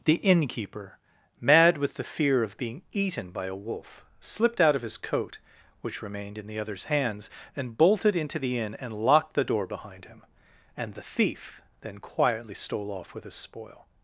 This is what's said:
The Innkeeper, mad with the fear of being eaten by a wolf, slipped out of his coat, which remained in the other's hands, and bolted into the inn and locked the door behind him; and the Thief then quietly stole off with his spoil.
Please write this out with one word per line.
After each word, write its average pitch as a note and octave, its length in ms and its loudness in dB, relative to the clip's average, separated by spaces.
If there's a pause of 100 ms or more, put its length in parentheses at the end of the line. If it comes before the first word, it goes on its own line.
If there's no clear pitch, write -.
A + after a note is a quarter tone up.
The D#3 100 6
Innkeeper, C#3 800 0 (420)
mad D#3+ 380 6
with C#3+ 160 -2
the B2+ 100 -8
fear C#3 380 2
of G#2+ 160 -2
being A#2+ 240 -6 (100)
eaten F#3 380 -2
by F#2 160 -6
a F#2+ 100 -4
wolf, G2+ 480 -8 (160)
slipped - 400 0
out D#3 160 6
of B2 60 -2
his A2+ 160 -6
coat, - 400 -4 (440)
which - 200 -6
remained G2+ 380 -8
in G2+ 80 -12
the G#2+ 100 -6
other's G#2 280 -4
hands, A#2+ 440 -2 (260)
and B2 220 -8
bolted F#3+ 380 6
into D#3 240 -2
the B2+ 180 -2
inn G#2+ 220 -4
and A#2 140 -8
locked B2+ 400 4
the C#3 100 4
door A2 220 2
behind F#2+ 400 -12
him; - 180 -20 (540)
and A2 160 -6
the - 80 -10
Thief - 600 -2 (200)
then G2+ 160 -8
quietly A2+ 560 0
stole G#2 380 -4
off F#2+ 220 -8
with G#2+ 120 -10
his G2 100 -8
spoil. G#2 520 -8 (160)